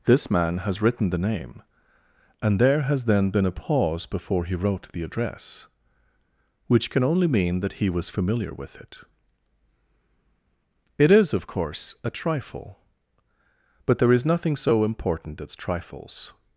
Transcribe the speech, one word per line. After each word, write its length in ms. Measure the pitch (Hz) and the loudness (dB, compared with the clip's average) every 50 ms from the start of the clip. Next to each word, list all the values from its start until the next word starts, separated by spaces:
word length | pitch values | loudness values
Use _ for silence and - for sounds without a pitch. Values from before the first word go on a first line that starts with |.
| _ | _
This 260 | - 120 - - - | 4 4 4 4 0
man 280 | 104 87 85 85 85 92 | 0 0 2 0 -2 -2
has 220 | 90 101 92 98 | -4 -4 -4 0
written 300 | 104 117 - - 110 90 | 0 0 2 2 -2 0
the 60 | 90 | 0
name, 440 | 82 90 107 113 85 69 60 - - _ _ _ _ _ _ _ _ _ _ _ _ _ _ _ _ | -2 -2 -2 -4 -6 -8 -12 -16 -20 _ _ _ _ _ _ _ _ _ _ _ _ _ _ _ _
and 180 | - 107 101 95 | 0 0 2 4
there 220 | 120 135 139 156 | 4 4 4 2
has 240 | 139 131 147 135 120 | 0 0 -2 0 2
then 240 | 117 104 101 98 95 | 2 2 4 2 2
been 160 | 95 104 95 | 2 2 0
a 60 | 92 | 0
pause 540 | 90 - - - 151 135 98 80 82 85 - | -2 -4 -4 -2 0 2 2 0 0 -4 -6
before 380 | - - 90 - - 98 90 85 | -6 -8 -8 -4 -2 -2 -2 0
he 100 | 87 95 | -2 -4
wrote 360 | 85 92 101 98 90 - - | -2 0 -2 -2 -2 -8 -10
the 120 | - 87 82 | -8 -8 -8
address, 640 | 78 - 113 117 92 - - - - - - - _ _ _ _ _ _ _ _ _ _ _ _ _ _ _ _ _ _ _ _ | -6 -4 -4 -4 -4 -6 -10 -12 -12 -12 -14 -16 _ _ _ _ _ _ _ _ _ _ _ _ _ _ _ _ _ _ _ _
which 220 | - 120 113 - - | 2 4 4 4 2
can 140 | - 131 127 | 0 0 0
only 240 | 135 165 185 180 | 2 2 2 2
mean 320 | 165 135 104 90 87 87 92 | 2 2 2 2 2 0 -2
that 140 | 95 95 - | -2 -4 -2
he 160 | - 107 95 | -2 -2 0
was 200 | 85 87 85 | 0 -2 -4
familiar 460 | - - - 90 92 113 120 101 80 82 | -4 -4 -2 -2 0 -2 -2 -4 -6 -8
with 260 | - 69 - - | -10 -12 -14 -14
it. 220 | - - _ - - - _ _ _ _ _ _ _ _ _ _ _ _ _ _ _ _ _ _ _ _ _ _ _ _ _ _ _ _ _ _ _ _ _ _ _ _ _ _ | -20 -20 _ -20 -20 -20 _ _ _ _ _ _ _ _ _ _ _ _ _ _ _ _ _ _ _ _ _ _ _ _ _ _ _ _ _ _ _ _ _ _ _ _ _ _
It 120 | - 143 156 | 4 6 8
is, 240 | 196 220 208 156 - | 8 6 6 4 0
of 140 | 92 - | -4 -4
course, 480 | - - 101 82 76 76 - - - - _ - | -4 -4 -4 -4 -4 -4 -6 -6 -6 -6 _ -6
a 60 | 117 | -6
trifle, 680 | - - - 165 160 135 - - - - - - - _ _ _ _ _ _ _ _ _ _ _ _ _ _ _ _ _ _ _ _ _ _ | -6 -4 -4 -4 -4 -4 -6 -10 -14 -14 -14 -14 -20 _ _ _ _ _ _ _ _ _ _ _ _ _ _ _ _ _ _ _ _ _ _
but 120 | - 123 | 0 2
there 140 | - 123 120 | 4 6 6
is 140 | 123 123 127 | 6 4 4
nothing 300 | 156 170 170 - 165 147 | 0 0 0 0 -2 -2
so 280 | - - - 117 110 107 | 0 0 2 2 2 2
important 580 | 107 110 - - 101 82 78 - 78 76 - | 0 -2 -2 -2 -2 -2 -2 -6 -12 -10 -10
as 140 | 76 - - | -12 -12 -12
trifles. 800 | - - - 90 82 - - - 67 - - - - - - - _ _ _ _ | -10 -6 -4 -4 -4 -6 -10 -16 -14 -10 -8 -8 -8 -8 -12 -16 _ _ _ _